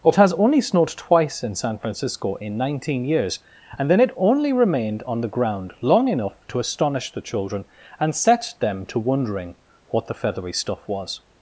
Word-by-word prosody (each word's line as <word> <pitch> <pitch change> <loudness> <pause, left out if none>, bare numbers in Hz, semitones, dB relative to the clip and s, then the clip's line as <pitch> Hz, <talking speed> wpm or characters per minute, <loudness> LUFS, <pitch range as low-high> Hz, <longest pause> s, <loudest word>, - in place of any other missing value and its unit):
It 160 - +6
has 195 -3 +8
only 235 - +5
snowed 180 -10 +3
twice 165 -7 +2
in 115 -4 -4
San 110 +2 -3
Francisco 100 0 -4
in 105 0 -7
nineteen 135 0 -2
years, 145 - 0 0.4
and 140 +3 -1
then 180 - +7
it 255 -1 +6
only 270 +9 +3
remained 125 - +1
on 115 -1 -2
the 115 -3 -5
ground 105 -7 -2
long 230 - +5
enough 105 - -2
to 125 - -2
astonish 135 +2 -1
the - - -9
children, 100 0 -5 0.3
and 155 0 0
set 235 +1 +3
them 95 -3 -2
to 120 - +1
wondering 110 -8 -2 0.3
what - - -1
the - - -6
feathery 90 -2 -5
stuff - - -3
was. 95 -3 -6
130 Hz, 185 wpm, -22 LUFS, 105-175 Hz, 0.4 s, has